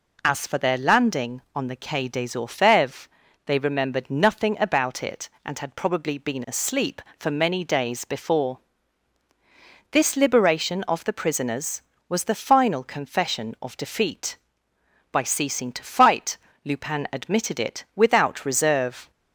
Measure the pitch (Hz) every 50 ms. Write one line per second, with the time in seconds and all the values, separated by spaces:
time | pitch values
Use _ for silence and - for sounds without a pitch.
0 | _ _ _ _ - - 139 - - - - 135 - 127 131 127 131 151 208 247
1 | 247 226 185 143 120 120 123 127 _ _ _ 143 131 123 127 _ - - 160 139
2 | 131 123 - 131 123 120 - 127 113 117 - - 190 214 226 185 143 131 - -
3 | - _ _ _ _ _ _ _ _ - 143 139 135 147 143 139 135 135 127 135
4 | - _ 135 143 185 214 - - - 214 214 - 214 190 - 139 127 127 - -
5 | 127 - - _ - - _ _ _ - 143 - 147 135 _ - - 180 175 165
6 | 151 160 143 139 _ 147 135 135 120 - - - - - 262 269 226 - - -
7 | - - - _ - 156 147 147 160 170 185 185 175 - 156 135 123 120 123 -
8 | - _ 143 135 - - 165 156 139 127 127 _ _ _ _ _ _ _ _ _
9 | _ _ _ _ _ _ _ _ _ _ _ - - - - _ _ _ - 294
10 | 311 - - 277 277 269 247 240 196 170 160 165 - - 175 190 190 - 165 165
11 | - - 208 - - 170 147 - 131 123 113 131 151 - - - _ _ _ _
12 | _ _ 175 175 - - 180 - - - 269 269 262 233 165 131 127 - - 147
13 | 143 - - 190 175 - - - - 113 - _ - 123 - - - - - -
14 | 220 160 - _ - - - _ _ _ _ _ _ _ _ _ _ _ _ _
15 | _ _ - 143 127 - - - 151 139 - - 131 123 120 - - - - -
16 | 254 233 165 - _ - - _ _ _ _ _ _ 143 143 - - 151 156 147
17 | 151 - - 139 - - 185 226 - - 147 - 110 - _ - - _ _ 190
18 | 220 226 - 220 160 131 - - - 143 127 - 156 156 147 135 127 123 123 -
19 | - _ _ _ _ _